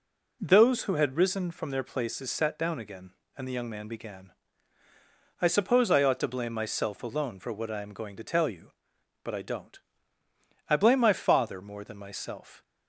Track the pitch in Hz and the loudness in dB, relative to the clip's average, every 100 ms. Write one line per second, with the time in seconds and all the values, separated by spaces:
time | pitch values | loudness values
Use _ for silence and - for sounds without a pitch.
0 | _ _ _ _ 156 190 240 247 - 151 | _ _ _ _ 6 8 8 4 0 2
1 | 143 135 185 196 180 - 151 135 127 - | 2 2 0 0 -4 -4 -4 -4 -2 -2
2 | 117 - 131 - 156 156 165 151 104 92 | -2 -4 -8 0 -2 0 -4 -2 -8 -12
3 | 92 _ _ - 131 127 120 107 107 113 | -14 _ _ -10 -6 -4 -4 -6 -8 -8
4 | 107 95 95 _ _ _ _ _ _ _ | -10 -14 -18 _ _ _ _ _ _ _
5 | _ _ _ _ 175 202 185 247 220 151 | _ _ _ _ 0 0 2 2 4 4
6 | 139 131 127 127 120 113 110 - 113 101 | 4 2 -2 -2 -4 -4 -4 -2 -4 -4
7 | 117 131 139 95 123 104 110 107 104 101 | -6 -4 -4 -6 -8 -6 -6 -6 -8 -10
8 | 107 101 110 170 151 87 98 _ _ _ | -10 -10 -2 0 0 -4 -16 _ _ _
9 | _ _ - 104 95 113 - - _ _ | _ _ -6 -6 -4 -8 -8 -20 _ _
10 | _ _ _ _ _ _ _ 147 214 262 | _ _ _ _ _ _ _ 4 4 6
11 | 226 - - 143 117 95 101 104 101 104 | 4 2 4 4 2 -6 -8 -10 -10 -12
12 | 101 101 - 101 - - _ _ | -12 -10 -10 -10 -14 -20 _ _